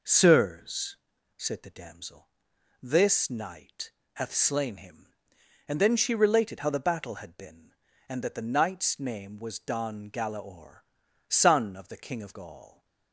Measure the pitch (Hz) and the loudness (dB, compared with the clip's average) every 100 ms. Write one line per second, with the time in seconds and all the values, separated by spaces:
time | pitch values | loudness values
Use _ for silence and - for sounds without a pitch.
0 | - - 185 147 98 82 - - - - | 2 6 10 8 6 -4 -12 -10 -10 -12
1 | _ _ _ _ - 110 98 - 85 85 | _ _ _ _ -8 -8 -10 -16 -16 -14
2 | - 73 _ _ _ _ _ _ 127 156 | -16 -18 _ _ _ _ _ _ 2 4
3 | 202 - - 117 98 82 - - - _ | 4 2 -2 -4 -6 -10 -20 -16 -16 _
4 | _ - 131 - - 143 135 98 98 78 | _ -8 -4 -2 0 0 -4 -8 -16 -20
5 | _ _ _ _ _ _ - 147 208 233 | _ _ _ _ _ _ -8 2 2 4
6 | - 226 208 226 220 - 147 139 175 165 | 0 4 4 4 0 -2 -2 0 0 -2
7 | 123 104 95 - 95 82 - _ _ _ | -6 -10 -12 -14 -16 -18 -20 _ _ _
8 | _ 127 117 120 113 139 170 185 - - | _ -6 -6 -6 -2 0 0 0 -4 -4
9 | 131 107 98 104 113 - - 117 113 107 | -6 -6 -10 -10 -10 -10 -6 -4 -4 -6
10 | 104 120 110 107 98 90 73 - _ _ | -8 -4 -4 -4 -10 -14 -18 -20 _ _
11 | _ _ _ - 180 151 107 95 98 - | _ _ _ 4 6 6 2 -8 -12 -16
12 | - 120 101 - 87 71 - _ _ _ | -10 -10 -10 -12 -14 -14 -20 _ _ _
13 | _ | _